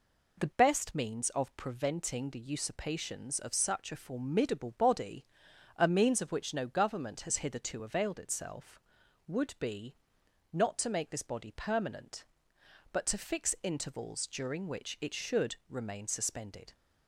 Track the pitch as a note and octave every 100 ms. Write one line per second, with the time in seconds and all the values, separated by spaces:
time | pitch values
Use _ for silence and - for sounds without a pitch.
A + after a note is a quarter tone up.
0 | _ _ _ - D3+ - C4 D4 - D#3
1 | A2+ A2+ B2 C3+ C3 - C3+ B2 C#3 E3
2 | - B2 C3+ B2 B2 D3+ - - D3+ D#3+
3 | - G2+ A2 - A#2+ - - F#3+ - D3
4 | - B2+ B2+ F3 D4 G3 B2 - A#3+ -
5 | G2+ A2+ - _ - - - - E3+ F3+
6 | A#3+ B3+ D#3 D#3 - D3 B2 F3+ G#3 G#3+
7 | A#2+ - - - D3 B2 - A#2 A2 E3+
8 | G#3 F3+ - - - - - - _ _
9 | _ _ - G3 C#4 - B2 G#2 A#2 -
10 | _ _ _ _ _ E3 A3 - A#3+ F#3+
11 | D3+ D3 - A#2 A2 - - A3+ E3 -
12 | - - - _ _ _ - - - -
13 | - G#3 - E4 - - F#3+ D3+ - C3
14 | A#2 G#2+ - - B2+ D#3 F#3+ B2 - -
15 | D3 - - A#3+ C3 - _ B2+ A2 G2+
16 | G#2 - - - G#2 F#2 - - _ _